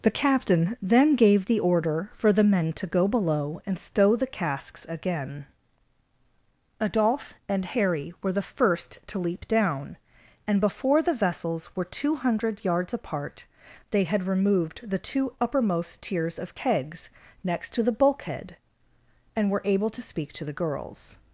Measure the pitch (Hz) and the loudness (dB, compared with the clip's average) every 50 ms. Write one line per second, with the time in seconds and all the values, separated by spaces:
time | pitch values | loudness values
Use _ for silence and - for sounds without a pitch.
0 | - 220 - - - 277 269 254 - - 180 165 165 180 233 _ - 180 220 247 | 2 0 0 2 2 2 2 2 2 2 2 2 2 0 -2 _ 0 4 4 6
1 | 277 311 294 233 233 208 202 202 185 - 226 208 - 180 180 170 160 160 151 160 | 6 6 6 6 6 6 6 4 2 0 0 2 2 2 2 2 2 0 -2 -2
2 | 190 208 - - - 214 196 208 214 208 202 180 160 160 160 - - 165 - 180 | -4 -8 -8 2 2 4 4 6 4 4 4 4 2 0 -2 -4 -6 -2 2 2
3 | 180 202 226 233 190 165 151 151 143 147 160 - _ 196 190 - - - _ - | 2 2 2 0 2 2 0 0 0 -4 -6 -8 _ -6 -6 -6 -6 -4 _ 4
4 | 196 202 233 220 269 - - - 180 151 139 135 - - - - - - 165 156 | 6 6 6 2 0 -4 -4 -4 -4 -4 -4 -4 -8 -14 -16 -16 -10 -10 -10 -4
5 | - 180 175 156 135 135 143 147 139 - _ _ _ _ _ _ _ _ _ _ | -4 -4 -4 -2 -4 -8 -8 -12 -12 -16 _ _ _ _ _ _ _ _ _ _
6 | _ _ _ _ _ _ _ _ _ _ _ _ _ _ _ _ 220 202 - 220 | _ _ _ _ _ _ _ _ _ _ _ _ _ _ _ _ -4 0 2 2
7 | 214 214 254 285 - - - _ _ - 202 196 185 - - 254 202 185 170 147 | 2 2 2 0 -6 -16 -20 _ _ -4 -4 -4 -4 -2 0 0 2 2 0 -2
8 | 143 160 175 _ - 190 180 202 190 - - - 269 202 170 - - - - - | -4 -8 -12 _ -4 -2 -2 -2 -4 -4 0 2 2 2 2 0 -4 -14 -16 -16
9 | _ - - 196 175 170 180 - - - 220 226 208 175 143 135 143 139 - - | _ -8 -6 -4 -4 -4 -4 -6 -4 0 0 2 2 2 -2 -4 -8 -10 -14 -16
10 | _ _ _ _ - - _ _ _ - 208 196 196 202 - - - 262 285 311 | _ _ _ _ -20 -20 _ _ _ 0 2 2 2 2 0 0 0 2 2 4
11 | 302 359 302 226 208 180 170 - - 165 165 165 - - _ 190 175 - - - | 4 2 0 2 0 0 0 -2 -4 -4 -4 -4 -6 -8 _ -6 -6 -4 -4 -4
12 | - 294 311 269 - 254 226 214 - 226 208 - - 185 170 175 180 - - 214 | -2 -2 -2 0 0 0 0 0 -2 -4 -4 -2 -2 0 0 0 0 -2 -6 -8
13 | - - - 143 143 147 _ - - _ _ _ - - - - _ _ - 202 | -6 -6 -6 -6 -6 -8 _ -14 -20 _ _ _ -20 -20 -20 -20 _ _ 0 0
14 | 190 147 214 202 180 190 190 190 196 202 202 185 165 160 - - - 214 190 185 | 2 2 0 0 0 0 0 2 4 4 4 2 0 -2 -6 -12 -6 -4 -4 -4
15 | - - - 269 269 254 - _ 240 233 - 277 240 202 175 170 175 - - - | -4 -2 -2 -2 -2 -2 -2 _ -2 0 2 2 2 2 0 0 -2 -4 -10 -14
16 | - - 196 170 160 170 - - 190 - - - - 269 214 151 131 151 165 - | -8 -4 -2 -2 -2 -2 -4 -6 -10 -10 -10 -4 0 0 0 0 -2 -4 -12 -16
17 | - - _ - - - - - - 185 175 - - - - - 214 240 220 - | -16 -18 _ -20 -20 -20 -20 -8 -4 -4 -4 -4 -6 -6 -4 0 0 0 2 4
18 | 277 277 277 - - 180 139 - - 185 - _ _ _ _ _ _ _ _ _ | 2 2 2 0 -8 -8 -8 -8 -10 -14 -18 _ _ _ _ _ _ _ _ _
19 | _ _ _ _ _ _ _ 220 208 196 196 202 - 208 196 196 208 220 214 247 | _ _ _ _ _ _ _ 0 2 2 2 0 2 2 2 2 2 -2 -2 -6
20 | 240 - - 170 147 - - - 156 147 147 - 175 156 139 - - - - - | -10 -6 -4 -6 -6 -6 -8 -8 -8 -8 -4 -2 -2 -2 -2 -4 -6 -10 -12 -14
21 | - - - - _ _ | -16 -16 -16 -18 _ _